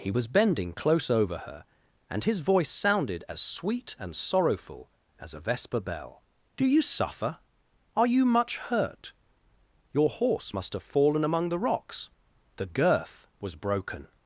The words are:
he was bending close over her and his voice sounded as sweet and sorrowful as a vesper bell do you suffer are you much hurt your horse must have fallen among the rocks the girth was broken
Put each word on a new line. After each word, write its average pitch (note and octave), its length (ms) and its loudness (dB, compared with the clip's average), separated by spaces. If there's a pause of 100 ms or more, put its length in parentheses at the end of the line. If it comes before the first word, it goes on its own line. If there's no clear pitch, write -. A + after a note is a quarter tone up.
he - 80 -4
was A2+ 160 0
bending D3+ 480 2
close D#3 380 0
over G#2 340 2
her D2+ 180 -14 (460)
and G#2 140 -4
his G#3+ 160 0
voice F3+ 320 2
sounded D3+ 580 0
as E2 100 -8
sweet - 600 -4
and F2 160 -8
sorrowful A2+ 720 -2 (340)
as E2+ 120 -12
a D#2 80 -12
vesper A#2 400 -2
bell D#2 420 -10 (320)
do C4 100 0
you C#4 160 4
suffer - 580 -2 (580)
are A3+ 100 6
you B3+ 180 4
much A#3 340 2
hurt - 520 -2 (800)
your D3 180 4
horse - 460 -2
must G2 220 -6
have - 200 -8
fallen D3 300 4
among E3 240 0
the F3 160 -2
rocks - 460 -4 (460)
the G2 100 -4
girth C3 600 0 (140)
was F#2 140 -6
broken F#2 540 -4 (160)